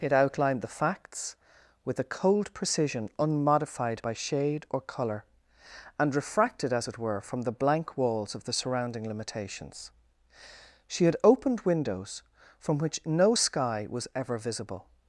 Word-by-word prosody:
It 145 -3 -2
outlined 135 -2 +4
the - - -5
facts - - -3 0.5
with 130 0 -4
a - - +2
cold 195 +9 +2
precision 145 - 0
unmodified 150 -6 +2
by 115 -1 -3
shade 145 +5 -1
or 135 - -1
colour, 115 -5 -5 0.7
and 145 -1 +2
refracted, 150 - +1
as 120 0 0
it 130 - -9
were, 110 -3 -2
from 125 +4 -6
the 125 - -2
blank 145 +8 0
walls 115 -6 0
of - - -11
the 125 - -7
surrounding 120 -2 -1
limitations: 105 - -9 1.0
she 175 - +2
had 170 -1 +5
opened 240 +2 +6
windows 145 - -1 0.4
from 155 - 0
which 160 +1 -1
no 180 +8 +5
sky 120 - +2
was 120 -2 -5
ever 125 -2 -3
visible. 115 0 -7
135 Hz, 145 wpm, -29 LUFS, 115-155 Hz, 1.0 s, opened